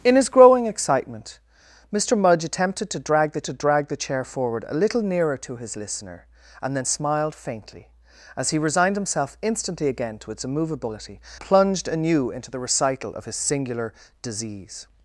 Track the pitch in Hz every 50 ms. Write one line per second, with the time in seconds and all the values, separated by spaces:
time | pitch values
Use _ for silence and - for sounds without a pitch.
0 | _ 247 254 269 254 - - 262 254 254 254 254 233 220 196 - - - 139 131
1 | - - 117 107 107 - - _ _ _ _ _ _ _ _ _ _ _ - 208
2 | - - 254 208 196 180 175 165 160 160 - - 185 190 190 - 214 - - 156
3 | 139 - 151 156 156 151 - 156 - - 139 127 - 143 147 147 147 - 151 -
4 | - - 139 131 127 - - 139 127 120 113 113 - - 135 151 190 220 - 240
5 | 214 196 180 175 165 156 139 123 - - 127 117 123 107 - 107 104 98 - -
6 | 107 92 87 90 _ _ _ _ _ - - - - 131 139 135 127 - - -
7 | 151 147 151 151 151 156 - - - 147 120 107 98 - - 87 - _ _ _
8 | _ _ _ - - - - - 131 - 160 156 151 156 139 180 180 190 202 202
9 | 196 - - 160 139 135 - - - 220 226 - - - 175 - 160 139 123 -
10 | 123 113 107 104 - - 110 - - 127 135 151 165 160 156 127 127 117 107 104
11 | - - 101 - - - - - - - 190 190 196 196 190 170 - - 165 160
12 | 160 165 170 151 127 113 92 127 123 - - 127 123 120 - - 147 135 135 131
13 | - 104 - - - 113 - - - - 147 139 135 123 120 117 117 110 _ -
14 | - - _ _ - 123 107 107 113 110 104 98 87 - - - - _ _ _